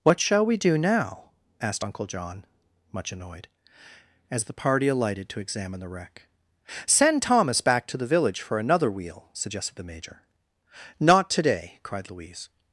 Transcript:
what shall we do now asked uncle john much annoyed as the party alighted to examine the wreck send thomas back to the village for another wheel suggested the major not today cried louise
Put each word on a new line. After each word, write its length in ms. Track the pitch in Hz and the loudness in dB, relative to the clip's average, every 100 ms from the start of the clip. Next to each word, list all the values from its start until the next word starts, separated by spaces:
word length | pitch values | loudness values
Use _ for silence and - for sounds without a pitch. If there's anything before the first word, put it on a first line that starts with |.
what 160 | - 170 | 4 4
shall 240 | - 208 | 2 2
we 140 | 214 226 | 2 2
do 220 | 185 156 | 2 2
now 500 | 170 226 98 82 - _ _ _ | 2 0 -2 -10 -20 _ _ _
asked 240 | 110 101 | -6 -4
uncle 240 | 101 - 104 | -6 -6 -8
john 380 | 92 87 95 - _ _ _ _ | -6 -8 -12 -18 _ _ _ _
much 180 | 95 - | -10 -10
annoyed 380 | 92 90 85 - _ _ - - - _ _ _ | -12 -14 -16 -20 _ _ -20 -20 -20 _ _ _
as 140 | 127 | -6
the 80 | - | -6
party 340 | - 139 135 139 | -2 0 2 2
alighted 420 | 131 110 95 95 | 2 0 -2 -8
to 100 | - | -10
examine 400 | 98 110 92 92 | -8 -8 -8 -10
the 80 | 92 | -10
wreck 400 | 90 87 - _ _ _ _ - - - | -12 -14 -20 _ _ _ _ -16 -12 0
send 340 | - 302 302 | 4 4 4
thomas 400 | - 240 160 117 | 4 4 4 2
back 240 | - 123 - | 2 2 0
to 80 | 135 | -8
the 100 | 123 | 0
village 340 | 170 139 92 | 2 2 -2
for 180 | - 107 | -4 -2
another 300 | 117 170 135 | 2 2 2
wheel 400 | 98 85 82 _ | -2 -10 -14 _
suggested 420 | - 107 101 - | -10 -8 -8 -10
the 140 | - 87 | -12 -14
major 360 | 82 - - _ _ _ _ _ - - _ | -14 -16 -20 _ _ _ _ _ -20 -20 _
not 280 | 156 190 185 | 6 6 6
today 520 | - 156 90 85 - | 2 2 0 -4 -16
cried 260 | - 101 92 | -10 -10 -10
louise 400 | 90 82 90 - _ _ | -12 -14 -16 -20 _ _